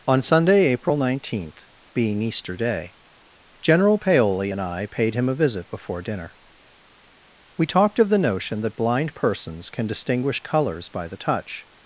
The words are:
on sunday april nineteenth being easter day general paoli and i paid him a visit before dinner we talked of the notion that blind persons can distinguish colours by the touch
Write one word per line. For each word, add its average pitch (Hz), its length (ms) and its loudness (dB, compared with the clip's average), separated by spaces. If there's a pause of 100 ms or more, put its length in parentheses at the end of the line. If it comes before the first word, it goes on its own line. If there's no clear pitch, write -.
on 131 160 4
sunday 175 420 4
april 143 320 0
nineteenth 127 680 -4 (280)
being 107 300 0
easter 107 340 -4
day 95 380 -4 (640)
general 196 380 4
paoli 101 520 2
and 98 140 -4
i 90 240 -4
paid 110 300 0
him 123 120 0
a 131 60 -2
visit 127 360 -2
before 92 320 -8
dinner 92 360 -8 (1200)
we 165 80 2
talked 202 340 2
of 208 120 4
the 208 80 4
notion 107 420 -2
that 110 160 -4
blind 123 380 0
persons 87 560 -4
can 113 160 -4
distinguish 123 560 -2
colours 104 460 -2
by 87 200 -8
the 95 80 -12
touch - 500 -4 (180)